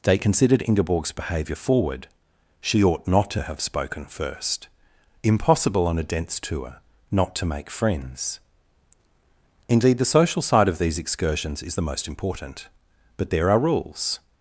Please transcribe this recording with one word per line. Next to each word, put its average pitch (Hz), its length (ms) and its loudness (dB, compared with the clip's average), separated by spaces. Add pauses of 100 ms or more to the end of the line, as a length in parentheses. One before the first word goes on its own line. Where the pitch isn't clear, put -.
They 95 140 4
considered 117 500 4
Ingeborg's 90 440 0
behaviour 78 440 -6
forward. 73 540 -2 (540)
She 104 220 2
ought 85 240 2
not 95 240 2
to 82 120 -4
have 82 180 -10
spoken 71 440 -6
first. - 640 -8 (540)
Impossible 107 640 2
on 82 120 0
a 82 40 -2
Dent's 82 360 -4
Tour 65 420 -8 (300)
not 98 260 0
to - 80 -4
make 73 260 -6
friends 71 680 -4 (1300)
indeed 120 300 4
the 131 60 2
social 165 360 4
side 107 260 4
of 85 120 0
these 82 200 0
excursions 78 600 -4
is - 160 -8
the 92 60 -2
most 73 260 -4
important 76 600 -8 (480)
but - 140 -4
there 85 200 2
are 107 80 6
rules. - 600 -2 (220)